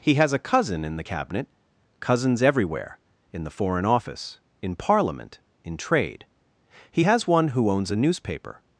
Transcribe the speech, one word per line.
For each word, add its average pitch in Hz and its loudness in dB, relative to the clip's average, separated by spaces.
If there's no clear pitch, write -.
He 147 4
has 147 4
a 135 0
cousin 120 0
in 80 -4
the 80 -8
Cabinet; 80 -6
cousins 123 0
everywhere, 101 0
in 85 -8
the 76 -8
Foreign 92 -2
Office, - -2
in 90 -6
Parliament, 82 -2
in 82 -8
trade; 104 -2
he 165 2
has 214 2
one 160 4
who 117 0
owns 98 0
a 101 -2
newspaper. 104 -4